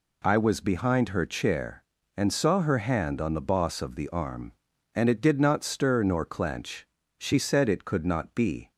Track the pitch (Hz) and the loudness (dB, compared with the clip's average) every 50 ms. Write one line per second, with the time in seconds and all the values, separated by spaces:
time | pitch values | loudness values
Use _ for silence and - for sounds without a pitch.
0 | _ _ _ _ - 92 104 110 107 113 98 - - 104 92 85 104 127 127 127 | _ _ _ _ 0 2 2 4 4 4 2 2 0 -2 -2 0 0 2 2 2
1 | 120 - 95 98 78 - - - - 113 85 69 62 57 - - _ _ _ _ | 0 0 0 -2 -2 -2 -4 -2 0 0 0 0 -4 -8 -12 -16 _ _ _ _
2 | _ _ _ - 101 98 - - - 156 180 196 170 151 139 123 101 123 131 110 | _ _ _ -2 -2 -2 0 2 2 2 2 2 2 0 0 0 0 0 0 0
3 | 82 73 71 67 80 80 80 80 69 - 95 95 85 80 - - - 65 64 80 | 0 -2 -2 -2 -2 -2 -2 -2 0 0 0 0 0 -2 -2 -6 -8 -8 -6 -8
4 | 73 69 - 87 78 67 64 62 60 60 - _ _ _ _ _ _ _ _ 104 | -8 -4 -4 -4 -4 -4 -8 -10 -12 -14 -16 _ _ _ _ _ _ _ _ 0
5 | 117 120 120 107 110 151 147 135 147 143 151 147 - - - - 143 135 127 120 | 2 2 2 4 2 2 4 4 2 2 2 0 -4 -8 -4 -2 0 2 2 2
6 | 104 95 90 82 73 - - - 92 78 67 62 - - - - - _ _ _ | 2 2 2 0 -2 -4 -4 -4 -2 -2 -2 -6 -8 -12 -14 -16 -18 _ _ _
7 | _ _ _ _ - - - 139 - - - 143 143 113 92 - - - 101 90 | _ _ _ _ -4 0 0 0 0 2 2 2 4 2 0 -2 -2 -4 -4 -2
8 | 78 90 87 80 - - _ - 120 95 69 58 60 _ _ | 0 0 0 -2 -4 -6 _ 0 0 0 0 -4 -10 _ _